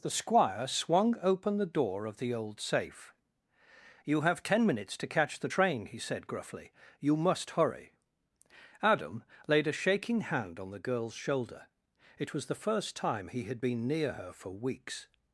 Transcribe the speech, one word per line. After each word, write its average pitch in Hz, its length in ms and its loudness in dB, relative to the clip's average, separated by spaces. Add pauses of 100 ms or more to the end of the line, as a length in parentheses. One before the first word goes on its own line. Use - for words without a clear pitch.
The 160 80 -4
squire 127 560 2
swung 202 560 2
open 190 360 2
the 208 80 0
door 110 420 0
of 107 100 -8
the 120 160 -2
old 110 260 -6
safe. - 540 -4 (920)
'You 151 180 2
have 165 200 2
ten 226 240 4
minutes 117 320 0
to 143 100 -6
catch 147 320 2
the 135 100 -2
train,' 147 400 2
he 117 120 -12
said - 300 -6
gruffly. - 440 -10 (280)
'You 147 180 2
must 165 340 0
hurry.' 120 420 0 (920)
Adam 113 400 2 (240)
laid 151 200 4
a 151 60 0
shaking 202 480 0
hand 107 380 -4
on 95 100 -8
the 101 100 -10
girl's 117 360 -4
shoulder. - 520 -4 (520)
It - 160 -4
was 143 100 -4
the 156 100 -4
first - 400 -2
time 113 340 -4
he 123 160 -4
had 117 140 -6
been 120 280 0
near 147 260 0
her 92 200 -10
for - 180 -10
weeks. 123 560 -6 (260)